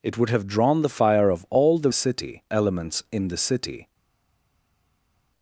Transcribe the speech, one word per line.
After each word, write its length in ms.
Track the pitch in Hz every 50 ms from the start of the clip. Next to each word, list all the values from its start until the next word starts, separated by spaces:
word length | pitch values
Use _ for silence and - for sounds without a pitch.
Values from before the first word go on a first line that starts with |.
| -
It 140 | 117 104
would 120 | 113 117 110
have 180 | 123 113 98
drawn 340 | 98 101 107 113 135 151 160
the 80 | 151 135
fire 400 | - - 117 107 107 104 104 98
of 160 | 90 85 92 _
all 280 | - 127 143 160 165
the 140 | 165 147 135
city 520 | 120 - - 131 123 - - 65 57 - _ _
elements 520 | - 107 104 101 92 87 82 80 - - - _
in 180 | - 104 95 90
the 80 | 85
city. 520 | 87 - - 131 123 - - 67 - - _ _ _ _ _ _ _ _ _ _ _ _ _ _ _ _ _ _ _ _ _ _ _ _ _ _ _ _ _ _ _